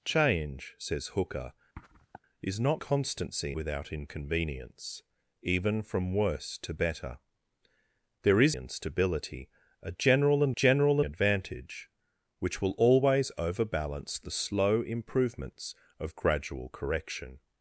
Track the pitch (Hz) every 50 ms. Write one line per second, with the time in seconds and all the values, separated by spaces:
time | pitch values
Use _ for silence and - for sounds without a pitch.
0 | _ - - 160 151 139 101 82 76 73 67 64 - - - _ - - - 71
1 | - - - 98 92 - - 71 62 64 - _ _ _ _ - - _ _ -
2 | _ _ - - _ _ _ _ - 95 95 104 120 135 156 - - - 143 143
3 | 135 - - - 90 - - - - 71 67 78 76 76 73 71 73 - 80 76
4 | 73 - - 78 73 71 82 85 82 78 69 65 62 57 - - - - - -
5 | _ _ _ _ _ _ _ _ - - 90 90 90 104 104 110 104 - - 95
6 | 92 92 92 101 107 95 76 67 - - - - - - 80 - 85 82 78 -
7 | - 64 60 - _ _ _ _ _ _ _ _ _ _ _ _ _ _ _ _
8 | _ _ _ _ - 101 98 107 131 156 147 64 64 62 - - - 80 - -
9 | 92 92 85 73 - - 64 65 65 _ _ _ _ _ _ _ - 95 87 -
10 | - 135 127 143 143 143 147 143 147 139 123 - - 127 135 143 143 147 143 143
11 | 147 73 76 - 101 104 104 95 - - - 64 64 - - - - _ _ _
12 | _ _ _ _ _ _ _ _ 92 90 - - 101 95 95 - 113 123 127 131
13 | 131 139 135 139 131 - - - 85 85 92 - 113 104 - 78 76 73 71 73
14 | - - - - - 87 - - - - 101 98 98 101 107 117 - 69 113 117
15 | 110 - - 131 127 120 - - 67 60 _ - - - - _ _ _ _ _
16 | 80 80 - - - 85 76 73 71 - 73 65 64 64 - - - 69 80 78
17 | - - - - 67 65 65 65 _ _ _ _